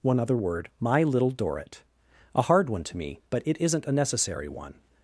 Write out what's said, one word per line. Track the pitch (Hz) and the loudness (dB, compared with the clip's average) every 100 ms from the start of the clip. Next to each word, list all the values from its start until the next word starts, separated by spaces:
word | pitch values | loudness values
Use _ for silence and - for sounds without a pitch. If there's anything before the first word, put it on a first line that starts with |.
'One | 131 123 | 2 2
other | 117 | 2
word, | 123 95 85 - _ | 0 0 -4 -8 _
my | 117 139 | 2 4
Little | 160 127 127 | 4 2 0
Dorrit. | 131 92 73 71 - _ _ _ _ _ | 0 -4 -4 -10 -20 _ _ _ _ _
A | - | -2
hard | 123 180 151 | 4 4 4
one | 98 | -4
to | 78 90 | -6 -8
me, | 76 69 _ | -8 -10 _
but | 123 | -4
it | 156 156 | -2 0
isn't | 170 156 139 | 0 0 0
a | |
necessary | 139 139 - - 78 73 | 0 0 -2 -2 -4 -8
one. | 71 71 - _ _ | -10 -14 -18 _ _